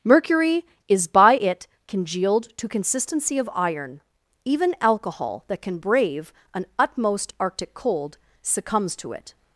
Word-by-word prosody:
Mercury 325 +5 +5 0.2
is 190 -4 +3
by 200 +7 +9
it 190 -9 0 0.2
congealed 195 +4 -1
to 230 - -7
consistency 260 - -1
of 260 -5 -1
iron; 145 -6 -4 0.4
even 345 +7 +1
alcohol, 215 -6 -1
that 200 -3 -5
can 180 -3 -7
brave 165 - 0 0.2
an 185 -1 -6
utmost 225 -7 0
Arctic 185 -1 -4
cold, 150 - -4 0.2
succumbs 205 -3 -1
to - - -10
it. - - -15
205 Hz, 130 wpm, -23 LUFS, 180-260 Hz, 0.4 s, by